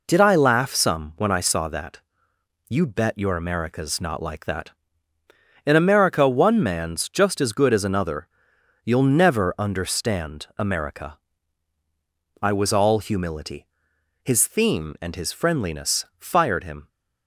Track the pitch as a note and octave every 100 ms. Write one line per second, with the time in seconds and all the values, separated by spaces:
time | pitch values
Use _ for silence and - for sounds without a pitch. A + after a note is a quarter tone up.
0 | - F3 G3+ F3+ C3+ A#2 C3+ - - E2
1 | D#2 D#2 G#2 F#2 - F#2 D#2+ D2+ D#2 -
2 | _ _ _ _ _ _ _ B2 E3 G2+
3 | A2+ - G2 F2 E2+ F2 D#2+ - D2+ -
4 | E2+ D#2 D#2+ D#2 - D#2+ - _ _ _
5 | _ _ _ _ _ _ - D#3 F3+ G#3
6 | F#3 - C#3 B2+ F#3 A#3 A#2+ E2+ E2 E2+
7 | - - F#3+ - B2+ G#2+ C3+ A2 G2 G2
8 | E2 D2 - _ _ _ _ _ - B2
9 | C3+ C#3+ F3+ A#2 F2+ - G#2 F#2 F2+ -
10 | A#2 F#2+ D2+ D2 - - G#2 F2 C#2+ -
11 | D2 - _ _ _ _ _ _ _ _
12 | _ _ _ _ G#2 G2+ G2 G#2+ G#2 A2
13 | - G2+ F2 D#2 D2 C#2 _ _ _ _
14 | _ _ - A#2+ - - A3+ A2+ D#2 D2
15 | E2+ F2 D#2+ - E3+ D#3+ F#2 D2 C#2+ -
16 | - _ - F3 D#3 E2+ D#2+ D2 C#2+ _
17 | _ _